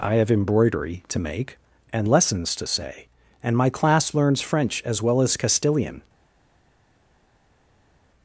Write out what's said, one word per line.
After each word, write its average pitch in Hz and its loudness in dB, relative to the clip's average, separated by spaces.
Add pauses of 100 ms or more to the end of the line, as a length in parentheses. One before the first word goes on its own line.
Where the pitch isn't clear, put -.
I 104 0
have 113 2
embroidery 101 2
to - -4
make, 87 -6 (340)
and 107 -2
lessons 110 0
to - -10
say, - -8 (360)
and 117 0
my 127 4
class 156 2
learns 143 2
French - -2
as 110 -4
well 120 2
as 127 2
Castilian. 127 -2 (2250)